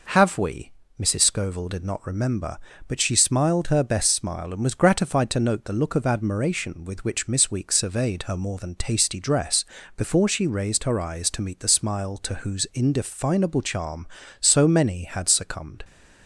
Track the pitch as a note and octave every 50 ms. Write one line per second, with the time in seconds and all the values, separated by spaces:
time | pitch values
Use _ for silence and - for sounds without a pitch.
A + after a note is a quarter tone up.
0 | _ - - F#3 G3 F3+ - - G2+ D#2+ A#1+ - - - - - - _ - -
1 | G2+ - - F#2+ - - - A2 G2+ F#2+ F2+ F2+ F2 F2 F#2+ F2+ F2 G2 G2 -
2 | - F2+ F#2+ G2+ A#2+ B2+ B2 G2+ F2 D#2 D2+ - - - - - - - B2 -
3 | - - A#2+ - - - B2 B2+ D3 E3 E3+ F3 E3+ - D3+ D3+ C3+ A#2+ A#2 G#2
4 | - - - - - F#2 E2+ E2+ F2 F2 F#2 F#2+ A#2 C3 - - F3 F#3 F#3+ -
5 | F3+ - - C#3 B2+ A2 - B2+ A#2 A#2+ A2+ G#2 _ - G2+ A2 D3+ - - D3+
6 | A#2+ B2+ A#2+ A2 A2 G#2 G2 G#2 B2+ E3+ F3 - - - - E2+ E2 F2+ G2 G2
7 | - A2+ - - - - A#2 C#3 - - G#2 F#2+ - - - - - F#2+ F2+ A#2
8 | B2+ B2 F#2+ F2 - - G2 F2+ F#2+ G2+ G2 F2+ - F2+ F2 _ - - A#2 G#2
9 | - - - F#2+ F2+ - D3 C3 D#2+ - - - - - - - - - - -
10 | G#2+ - - E3+ G3+ G#3 - - G3 D#3 G#2+ G2+ G2 G#2 A2 - - C3+ A#2+ G2+
11 | E2+ E2 E2 E2+ F2 - - - G#2 F#2+ F2+ _ - G#2+ - - - G#2+ G#2 G2+
12 | G2 G2 G2 F#2+ - - G2+ - - G2+ F#2+ F#2+ - - - B2 A#2+ C#3 C#3 B2+
13 | A2 - - - - C3+ E3+ G3 F#3 F3 D#3+ C#3 - - - G2 E2 D#2 D#2 E2
14 | E2+ - - - - - - _ - - - C#3+ D3 D#3 E3 E3 D3+ A2 F2+ F2
15 | F2 - - G2+ F2+ - - - - - - - D#2 D2+ - - - - - -
16 | - - - - -